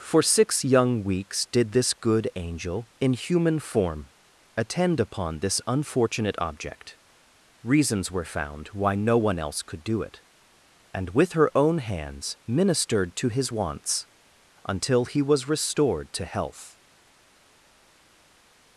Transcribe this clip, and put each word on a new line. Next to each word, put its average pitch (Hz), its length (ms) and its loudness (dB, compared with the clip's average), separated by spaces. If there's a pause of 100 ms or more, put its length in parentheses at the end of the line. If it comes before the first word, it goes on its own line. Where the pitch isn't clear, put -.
For - 200 4
six - 440 2
young 123 400 4
weeks 95 400 -2
did 117 260 2
this 123 220 2
good 110 420 2
angel 87 540 -6 (100)
in 131 140 2
human 165 460 0
form, 80 500 -2 (480)
attend 175 420 0
upon 85 400 -2
this 95 260 -2
unfortunate 120 720 0
object. 76 600 -8 (680)
Reasons 120 480 2
were 90 140 -4
found 76 440 -8
why 101 260 0
no 110 220 2
one 104 220 2
else 73 240 -6
could - 220 -14
do 110 160 -2
it, - 200 -10 (720)
and 92 180 -6
with 147 200 4
her 160 240 4
own 156 220 4
hands, 78 680 -6
ministered 120 720 0
to 127 140 -2
his 123 240 -2
wants, 87 560 -4 (600)
until 120 380 0
he 147 160 -2
was 135 260 2
restored 131 680 0
to 98 120 -6
health. - 540 -8 (2000)